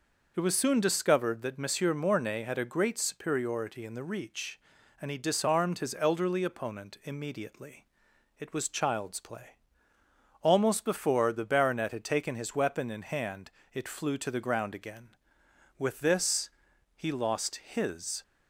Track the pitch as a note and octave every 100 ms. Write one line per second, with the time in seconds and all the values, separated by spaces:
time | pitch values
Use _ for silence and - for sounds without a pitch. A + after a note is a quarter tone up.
0 | _ _ _ - F3+ F#3 C4+ C4 G3 -
1 | - D3 A#2 A2+ B2 C3 C#3 - F3+ D3+
2 | E3 G3+ A2+ A2 A#2 B2+ A#2+ D#3 A3 A3
3 | - - E3+ C#3 A#2+ A#2 A2 B2 A2 A#2
4 | D3 G#3 A#2 - - - _ _ _ _
5 | C#3+ C#3+ D#3 D3+ D#3+ D#3+ F3 F3 C3+ -
6 | D#3 E3 F3+ F#3 F3+ - B2 G#2 G2+ -
7 | - C#3+ D3 A#2 G#2 _ C#3+ - _ _
8 | _ _ _ _ D3+ D#3 - - D3 A2+
9 | G2 - - A#2 - _ _ _ _ _
10 | _ _ _ _ D#3+ F#3+ A3 G3+ - -
11 | D#3 B2+ A#2 A2+ A2 C#3 C3+ A#2+ A2 A2+
12 | - D3 D3 A#2+ A2+ C#3+ C#3 - B2 G#2+
13 | G#2 D3+ A2 G2 F#2+ _ _ C3+ - -
14 | D3+ C#3 - B2 A#2+ A#2 G#2 G2 G#2+ A2
15 | A#2 _ _ _ _ _ _ _ C3+ -
16 | D3 F3+ - - - _ _ _ _ _
17 | D#3+ C3+ A2+ G#2+ - - - A#3 D3 E2+
18 | - - _ _